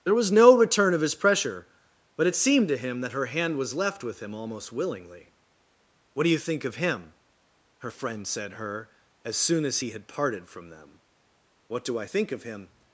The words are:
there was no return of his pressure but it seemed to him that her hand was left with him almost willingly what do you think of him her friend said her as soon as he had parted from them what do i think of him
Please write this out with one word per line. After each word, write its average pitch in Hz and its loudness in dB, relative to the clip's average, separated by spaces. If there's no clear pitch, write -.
there 190 4
was 226 2
no 233 10
return 208 4
of 160 0
his 151 0
pressure 139 0
but 170 2
it 175 0
seemed 262 4
to 139 0
him 123 -6
that 123 -6
her 131 -4
hand 160 -4
was 123 -4
left 190 -4
with 113 -8
him 104 -12
almost 110 -10
willingly 95 -8
what 143 -2
do 170 4
you 160 4
think 156 -4
of 117 -6
him 120 -4
her 120 -10
friend 110 -10
said 101 -8
her 107 -10
as 113 -6
soon 165 0
as 131 -4
he 117 -6
had 107 -16
parted 110 -6
from 85 -18
them 76 -20
what 120 -8
do 120 -4
i 107 -6
think 190 -4
of 120 -8
him 101 -14